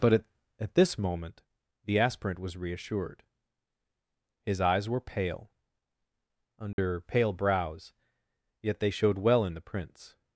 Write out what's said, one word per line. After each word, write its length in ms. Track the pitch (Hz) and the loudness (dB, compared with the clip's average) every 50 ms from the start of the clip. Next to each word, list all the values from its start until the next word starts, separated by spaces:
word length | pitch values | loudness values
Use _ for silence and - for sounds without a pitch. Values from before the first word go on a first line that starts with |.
But 120 | 120 117 110 | 6 4 4
at 120 | 110 - _ _ _ _ _ _ | 4 2 _ _ _ _ _ _
at 180 | _ 107 - _ | _ -10 0 _
this 220 | 170 185 - - | 4 4 4 2
moment 460 | - 101 90 87 85 82 85 - - _ _ _ _ _ _ _ _ _ | -2 -2 -2 -2 -4 -8 -12 -14 -18 _ _ _ _ _ _ _ _ _
the 140 | 104 101 101 | 0 2 4
aspirant 400 | 113 127 - - - 101 90 87 | 2 2 0 -4 -6 -6 -6 -4
was 180 | 92 92 87 | -8 -8 -8
reassured. 680 | 90 90 87 87 87 - - 110 101 87 73 - _ _ _ _ _ _ _ _ _ _ _ _ _ _ _ _ _ _ _ _ _ _ _ _ _ _ | -6 -6 -6 -6 -8 -8 -6 -4 -4 -4 -6 -10 _ _ _ _ _ _ _ _ _ _ _ _ _ _ _ _ _ _ _ _ _ _ _ _ _ _
His 160 | 107 98 92 | -4 -2 2
eyes 300 | 92 90 90 98 101 113 | 2 2 2 2 0 -2
were 120 | 120 127 | -4 -6
pale, 500 | _ - - 107 95 90 85 - - - _ _ _ _ _ _ _ _ _ _ _ _ _ _ _ _ _ _ _ _ _ | _ -6 -4 -4 -2 -2 -4 -8 -12 -20 _ _ _ _ _ _ _ _ _ _ _ _ _ _ _ _ _ _ _ _ _
under 440 | _ 110 101 101 98 95 92 90 85 | _ -10 -6 -2 0 0 0 -2 -4
pale 320 | - - - 123 117 107 95 | -6 -2 0 2 2 2 0
brows, 600 | 90 98 98 98 92 87 78 80 80 - - _ _ _ _ _ _ _ _ _ _ _ _ _ _ | 0 2 2 2 2 0 -4 -8 -12 -16 -20 _ _ _ _ _ _ _ _ _ _ _ _ _ _
yet 180 | - 107 101 _ | -4 -4 -2 _
they 100 | 104 104 | 0 -2
showed 300 | 95 - - 104 98 95 | 0 2 2 2 2 4
well 260 | 95 113 123 120 107 | 2 4 4 4 2
in 80 | 90 82 | 0 -4
the 140 | 80 - | -8 -12
prints. 500 | - - 101 82 73 _ - - - _ _ _ _ _ | -8 -8 -8 -8 -8 _ -20 -20 -20 _ _ _ _ _